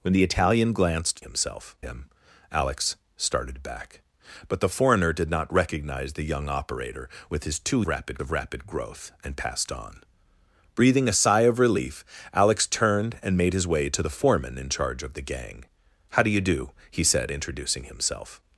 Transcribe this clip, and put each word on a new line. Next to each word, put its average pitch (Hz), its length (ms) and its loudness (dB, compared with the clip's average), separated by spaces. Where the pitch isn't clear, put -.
When 92 120 2
the 95 100 8
Italian 110 500 4
glanced 85 500 0
himself - 600 -8
him, 60 300 -12
Alex 67 460 -2
started 64 480 -4
back. - 380 -12
But 95 100 -4
the 95 100 2
foreigner 101 440 4
did 80 160 -2
not 78 220 -4
recognize 73 640 -2
the 78 140 -6
young 73 220 -4
operator, 64 580 -8
with 80 160 -4
his 73 140 -4
two 127 260 0
rapid 71 360 -4
of 69 100 -6
rapid 71 380 -6
growth, - 440 -8
and 67 120 -8
passed - 360 -6
on. 53 320 -12
Breathing 127 320 6
a 101 60 2
sigh 107 280 6
of 120 180 6
relief, 80 460 2
Alex 104 360 4
turned 107 540 2
and 95 140 0
made 90 180 4
his 90 140 0
way 73 220 0
to 87 140 -2
the 80 100 -2
foreman 67 460 2
in 65 120 -8
charge 64 340 -4
of 67 100 -12
the 73 80 -10
gang. 60 440 -10
"How 120 120 4
do 110 80 2
you 101 100 2
do," 82 300 0
he 82 140 -2
said, 62 260 0
introducing 69 540 -6
himself. - 560 -8